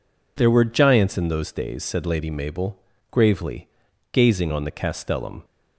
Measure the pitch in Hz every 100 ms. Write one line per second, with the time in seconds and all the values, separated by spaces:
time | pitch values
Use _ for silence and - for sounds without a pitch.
0 | _ _ _ - 117 120 117 - 143 123
1 | 95 - 85 78 78 - 58 62 - 90
2 | 80 82 78 76 73 80 98 - _ _
3 | _ 120 110 98 80 58 _ _ _ _
4 | _ - 123 92 82 76 73 - 85 -
5 | - 71 53 50 - _ _